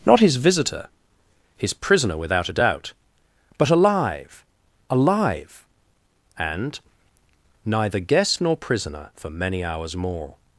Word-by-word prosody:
Not - - +8
his 195 - +6
visitor; 155 +2 +1 0.7
his - - -2
prisoner, 115 - +2
without 85 +1 -1
a - - -7
doubt; - - 0 0.6
but - - +3
alive! 190 +2 +2 0.5
alive! 165 +12 0 0.7
and, 115 - -5 0.9
neither 110 -2 -1
guest 195 - +2
nor 165 -2 +1
prisoner 80 - -5
for 80 - -12
many 90 +3 -4
hours 80 0 -7
more. 90 -5 -7
105 Hz, 115 wpm, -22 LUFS, -, 0.9 s, Not